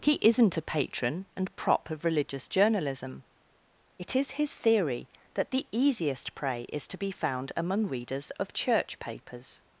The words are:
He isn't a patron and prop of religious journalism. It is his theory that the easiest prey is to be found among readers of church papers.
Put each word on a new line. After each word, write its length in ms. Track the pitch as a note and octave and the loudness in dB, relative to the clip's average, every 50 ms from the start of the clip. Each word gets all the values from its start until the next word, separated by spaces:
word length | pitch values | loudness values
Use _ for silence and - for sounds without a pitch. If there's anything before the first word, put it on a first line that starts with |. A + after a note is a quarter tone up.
He 160 | - D4 D4 - | 4 2 2 6
isn't 360 | - A3 A3 - A#3 F#3+ - | 6 4 6 8 6 6 4
a 40 | E3 | 0
patron 640 | - - - D#3 C3+ - - - B2+ A#2+ D3 F3+ G3 _ _ | -4 -2 0 0 0 0 -2 -2 -2 -2 -2 -4 -8 _ _
and 200 | - F#3 F3+ _ | -4 -4 -4 _
prop 360 | - - G3 C#3+ - - - | -4 2 2 2 2 2 -4
of 120 | D#3+ D3 - | -8 -2 0
religious 440 | E3+ E3 D#3 C#3 - - C3+ - | 0 2 2 0 0 -4 -6 -6
journalism. 760 | - - F#3 G3+ A3 A3+ G3 D#3 C#3 C3+ - C#3+ C3 C3 C3+ - _ _ _ _ _ _ _ _ _ _ _ _ _ _ - | -2 2 4 4 4 4 2 0 -2 -4 -4 -8 -10 -10 -12 -16 _ _ _ _ _ _ _ _ _ _ _ _ _ _ -10
It 160 | F3+ - - | -8 -2 0
is 160 | C4 C#4 - | 0 0 0
his 240 | - - D4+ C#4 - | -2 -2 -2 -2 -2
theory 520 | - - A3+ A3+ G#3+ F3 C#3+ B2 B2 B2+ _ - _ _ _ _ | 0 4 4 4 4 4 0 -2 -4 -6 _ -20 _ _ _ _
that 160 | - - _ | -4 -2 _
the 160 | - C4 - _ | -2 -2 -2 _
easiest 640 | - A#3 C4+ C#4+ B3 - E3+ D3 C3 - - - _ | 0 2 4 4 4 2 0 0 0 -2 -6 -8 _
prey 320 | - D3+ C#3 B2 A#2+ A#2+ - | -4 -2 -2 -2 -2 -4 -6
is 180 | - D3 - | -6 -6 -4
to 100 | - - | -6 -6
be 140 | E3+ G3 G3 | -4 -4 -6
found 400 | F#3 - - C#3+ C3 B2+ C3+ C3+ - | -4 -2 -2 -2 -2 -2 -4 -4 -4
among 320 | - E3 F3 F#3+ G#3+ A3 | -2 -2 0 0 0 0
readers 440 | F3 C3+ B2 A#2+ - C3 C#3 C#3 - | 0 -2 -4 -4 -4 -4 -4 -4 -6
of 200 | - - G3 - | -4 -4 -6 -4
church 460 | - - - C4 A#3 G3+ - - - _ | -2 -2 0 2 2 2 2 -2 -8 _
papers. 600 | - A#2 A2+ - _ - - B2 B2+ - - - _ _ _ _ | -8 -8 -8 -8 _ -12 -12 -8 -6 -6 -6 -6 _ _ _ _